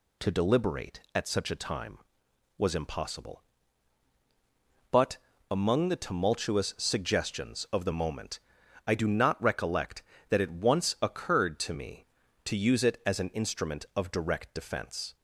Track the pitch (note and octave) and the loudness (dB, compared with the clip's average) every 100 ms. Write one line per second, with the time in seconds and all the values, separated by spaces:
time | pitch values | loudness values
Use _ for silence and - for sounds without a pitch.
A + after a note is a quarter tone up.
0 | _ _ - F2+ F2 B2 G#2+ C#2 - - | _ _ 0 2 4 4 2 -4 -10 -16
1 | _ - - G2 - - - C#3 A2+ G2+ | _ -4 -2 -4 -4 -8 -6 -6 -8 -16
2 | _ _ _ _ _ - G2 D#2+ D2 - | _ _ _ _ _ -2 0 0 -4 -4
3 | D#2+ - - - _ _ _ _ _ _ | -6 -8 -12 -16 _ _ _ _ _ _
4 | _ _ _ _ _ _ _ _ _ B2 | _ _ _ _ _ _ _ _ _ 4
5 | C3 - _ _ _ G2 G2+ C3+ F3+ F3 | 4 -2 _ _ _ 0 2 2 2 -2
6 | - F2+ F#2+ A#2 - G2+ F#2+ - - A#2 | -4 0 2 2 0 0 0 -4 -2 -2
7 | F2 F#2+ - - B1 - - G2+ F2+ E2 | 0 0 -2 -10 -10 -10 -4 -2 -2 -2
8 | D#2+ C2+ - - _ _ _ - - A2 | -2 -4 -12 -16 _ _ _ -10 -2 2
9 | G#2+ G#2 C3 - A#2+ - F2 E2+ C2+ - | 2 4 2 4 0 2 0 0 -2 -10
10 | _ - _ G2+ F#2 E2+ A2 D3+ - - | _ -20 _ 0 0 2 4 4 0 -2
11 | G#2 - - E3 F2+ D2+ - D2 - - | -2 -2 0 2 2 -2 -6 -6 -8 -14
12 | _ _ _ _ - G#2+ G#2+ B2+ A#2+ - | _ _ _ _ -4 0 4 4 4 2
13 | - F#2+ F2+ A2 A2 - E2 D2+ - - | -2 0 -2 -2 -4 -2 -4 -4 -4 -4
14 | F#2 F#2+ E2 D#2+ - - - C#2+ - - | -2 -2 0 -2 -4 -12 -8 -8 -8 -10
15 | - _ | -12 _